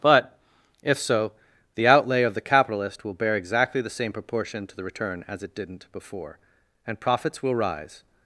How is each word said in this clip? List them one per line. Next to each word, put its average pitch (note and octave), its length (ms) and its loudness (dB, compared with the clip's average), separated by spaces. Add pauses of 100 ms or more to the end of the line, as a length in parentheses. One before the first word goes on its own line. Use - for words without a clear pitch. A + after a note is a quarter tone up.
But, C#3+ 360 4 (460)
if C#3+ 140 2
so, A2 340 -2 (440)
the A2+ 120 2
outlay B2+ 360 6
of A#2 100 0
the G#2 80 -6
capitalist G#2+ 640 0
will G#2 80 -6
bear G#2+ 220 0
exactly A2+ 460 0
the A2 80 -6
same A2+ 220 -6
proportion G#2 560 -8
to - 80 -20
the F#2+ 80 -10
return F#2 440 -8
as G2 140 -10
it G2 140 -14
didn't F#2 360 -12
before; E2+ 480 -14 (460)
and A2+ 140 -8
profits B2 420 -2
will C3 140 0
rise. E2+ 480 -4 (220)